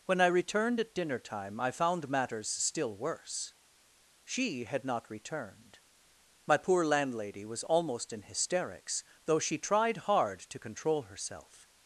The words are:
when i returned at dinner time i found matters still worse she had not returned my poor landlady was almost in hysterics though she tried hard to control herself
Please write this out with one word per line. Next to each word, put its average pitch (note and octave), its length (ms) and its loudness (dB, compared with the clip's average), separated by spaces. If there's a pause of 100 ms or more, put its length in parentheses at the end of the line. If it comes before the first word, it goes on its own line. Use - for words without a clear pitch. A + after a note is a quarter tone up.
when F#3 140 2
i F3+ 80 8
returned G#3+ 540 2
at A3 160 -4
dinner D3+ 240 -2
time G2+ 400 -6
i B2+ 120 2
found E3+ 380 0
matters B2 400 0
still B2+ 460 -2
worse - 580 -8 (720)
she E3+ 420 -4
had B2 200 -4
not B2 260 -4
returned A2 680 -10 (680)
my D3+ 100 6
poor F3 300 2
landlady A#2 580 0
was A2 200 -8
almost D#3+ 500 0
in G#2+ 80 -8
hysterics - 840 -4 (220)
though D#3 140 4
she D3 180 -2
tried A3 400 2
hard C3+ 420 2
to - 200 -14
control D3 440 -2
herself - 640 -14 (180)